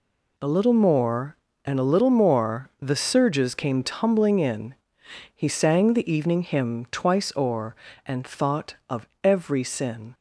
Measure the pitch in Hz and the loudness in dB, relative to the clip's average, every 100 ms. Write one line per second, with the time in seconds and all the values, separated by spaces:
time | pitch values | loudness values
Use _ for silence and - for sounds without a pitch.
0 | _ _ _ _ 143 170 233 233 196 139 | _ _ _ _ -2 2 4 4 4 4
1 | 117 117 139 - _ _ - 135 131 175 | 2 -2 -6 -14 _ _ -6 -2 2 4
2 | 254 240 196 131 110 113 131 _ 135 139 | 4 4 4 4 0 -6 -10 _ -4 -4
3 | - 254 247 139 127 - 147 131 123 - | 2 2 4 2 -2 -2 -2 -2 -4 -2
4 | 226 220 214 202 139 107 110 - _ _ | 0 2 2 2 0 -4 -10 -16 _ _
5 | - - - _ 147 - 160 170 214 240 | -20 -20 -20 _ -6 0 2 4 4 2
6 | - 156 156 170 180 147 120 117 120 - | 0 -2 0 -2 -2 -2 -2 -6 -8 -4
7 | 180 190 - - 131 117 110 - - - | 0 0 -2 -4 -2 -4 -8 -14 -20 -18
8 | - 127 127 - 143 147 - - _ 120 | -8 -8 -8 -4 -2 -2 -8 -20 _ -10
9 | - _ 196 196 165 139 123 - 131 113 | -10 _ 0 0 0 -4 -4 -6 -6 -8
10 | 110 - | -16 -18